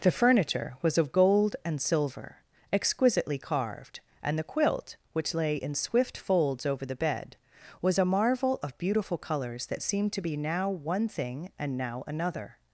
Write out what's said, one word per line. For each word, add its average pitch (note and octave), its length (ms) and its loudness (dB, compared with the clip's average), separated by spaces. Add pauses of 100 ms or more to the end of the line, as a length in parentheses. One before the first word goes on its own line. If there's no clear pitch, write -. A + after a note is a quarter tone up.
The F#3+ 80 4
furniture F#3+ 720 2
was D#3+ 160 2
of D3+ 140 2
gold G3+ 520 4
and D#3 160 -2
silver, - 580 -2 (360)
exquisitely G3+ 640 2
carved, B2+ 640 -4 (240)
and D#3 140 0
the D#3 60 -2
quilt, - 520 0 (180)
which - 220 -2
lay D#3 220 0
in D3 180 -4
swift - 420 0
folds D3+ 500 2
over C#3 200 -2
the B2+ 100 -6
bed, C#3 400 -4 (460)
was F#3 160 4
a F#3 80 4
marvel A#3 560 2
of C3+ 160 -6
beautiful G3 400 -2
colors B2 480 -4
that - 160 -4
seemed G3+ 320 -2
to F#3+ 80 -4
be D#3+ 160 -2
now E3+ 320 -2
one F#3+ 400 -2
thing C3+ 480 -6
and C#3+ 180 -2
now B2+ 320 -4
another. D3+ 480 -4 (180)